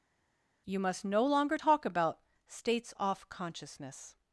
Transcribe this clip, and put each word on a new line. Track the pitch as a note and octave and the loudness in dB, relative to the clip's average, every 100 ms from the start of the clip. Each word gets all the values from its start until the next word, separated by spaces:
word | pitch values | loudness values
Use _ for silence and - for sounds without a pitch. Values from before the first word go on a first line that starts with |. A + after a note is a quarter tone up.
| _ _ _ _ _ _ | _ _ _ _ _ _
You | - F#3+ | -6 -2
must | F#3+ F3+ | -2 -2
no | G3 G3+ | 0 2
longer | C4+ C#4+ C#4+ | 4 2 2
talk | D#4 D#4 D4+ - | 2 4 4 2
about | F3 E3 - _ _ _ | 2 2 0 _ _ _
states | - - A#3 - - | -8 -2 -2 -4 -4
off | G3+ F#3+ - | -2 -2 -8
consciousness. | - F3 E3 D3 - C3+ - - _ _ | -10 -10 -10 -16 -14 -14 -14 -20 _ _